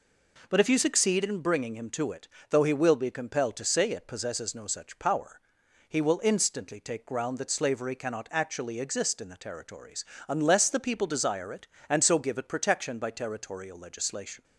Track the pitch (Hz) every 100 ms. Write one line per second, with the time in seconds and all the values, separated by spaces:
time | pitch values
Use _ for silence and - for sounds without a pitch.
0 | _ _ _ - - 185 208 254 302 -
1 | 196 185 196 202 165 165 117 113 117 -
2 | 139 85 - - - 151 151 143 165 139
3 | 127 - 120 147 123 - 110 - 214 185
4 | - 120 120 117 110 117 104 - - -
5 | 175 190 - - _ _ _ _ _ 156
6 | 151 180 220 214 - 127 98 104 - 113
7 | - 123 120 127 135 - 147 127 127 127
8 | 131 113 110 160 156 - 120 117 139 247
9 | 226 - 95 90 110 82 - 82 62 -
10 | - - - 147 151 196 - 262 254 226
11 | 185 143 127 98 92 156 - - - 151
12 | - 165 135 120 - 160 - 180 - 117
13 | 113 - 117 107 - 95 95 87 87 -
14 | - 107 95 - _